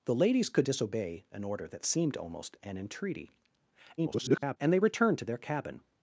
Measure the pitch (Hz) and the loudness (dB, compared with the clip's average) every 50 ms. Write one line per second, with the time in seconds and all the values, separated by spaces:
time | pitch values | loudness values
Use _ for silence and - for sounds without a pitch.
0 | _ - 123 120 175 226 254 254 214 - - 160 139 139 135 - 120 101 107 113 | _ 0 2 4 4 4 4 2 2 4 2 2 2 2 0 0 -2 -2 -2 -4
1 | 101 85 85 - - _ - 101 101 101 101 92 82 80 - - - - - 160 | -4 -4 -6 -10 -12 _ -10 -8 -6 -6 -6 -6 -8 -10 -10 -6 -4 -2 0 2
2 | 170 151 - - 82 85 82 80 85 - - _ - 104 95 95 95 104 - - | 0 0 -2 -4 -8 -8 -8 -10 -12 -12 -16 _ -12 -10 -8 -8 -8 -8 -8 -6
3 | 202 196 147 - 76 - _ _ _ _ _ _ _ _ _ _ - - - - | -6 -4 -4 -6 -8 -12 _ _ _ _ _ _ _ _ _ _ -20 -12 -2 -2
4 | 165 151 - 117 - 127 135 - - 139 123 _ 143 156 180 190 202 220 - - | -2 0 0 -2 4 4 4 4 4 -4 -4 _ 2 4 4 6 4 2 4 4
5 | 233 226 170 - - - 117 - - - 151 147 - - 65 - _ _ _ _ | 4 4 4 2 0 -4 -6 -6 -4 -4 -4 -4 -4 -8 -12 -14 _ _ _ _